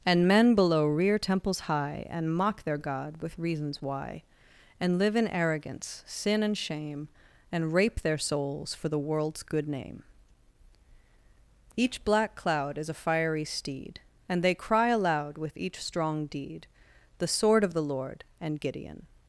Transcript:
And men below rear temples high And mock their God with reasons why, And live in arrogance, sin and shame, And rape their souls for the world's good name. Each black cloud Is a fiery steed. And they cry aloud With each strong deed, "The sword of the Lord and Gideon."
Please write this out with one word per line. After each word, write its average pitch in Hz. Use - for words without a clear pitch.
And 175
men 226
below 170
rear 180
temples 190
high 147
And 160
mock 202
their 151
God 147
with 165
reasons 156
why, 135
And 180
live 208
in 226
arrogance, -
sin 214
and 208
shame, 151
And 165
rape 202
their 156
souls 143
for -
the 151
world's 156
good 151
name. -
Each 247
black 214
cloud 147
Is 156
a 156
fiery 160
steed. -
And 180
they 180
cry 226
aloud 156
With 156
each 180
strong 156
deed, 151
"The 170
sword 220
of 170
the 160
Lord 139
and 156
Gideon." -